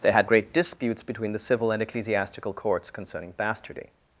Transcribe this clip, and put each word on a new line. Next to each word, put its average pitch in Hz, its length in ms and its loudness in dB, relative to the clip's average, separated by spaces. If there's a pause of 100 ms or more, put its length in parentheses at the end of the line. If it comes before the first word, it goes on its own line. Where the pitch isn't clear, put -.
There 101 120 4
had 101 180 6
great 110 280 4
disputes 123 480 0
between 110 300 -4
the 107 80 -4
civil 113 320 2
and 107 100 0
ecclesiastical 104 720 -2
courts - 380 -2
concerning 90 420 -10
bastardy. - 560 -6 (300)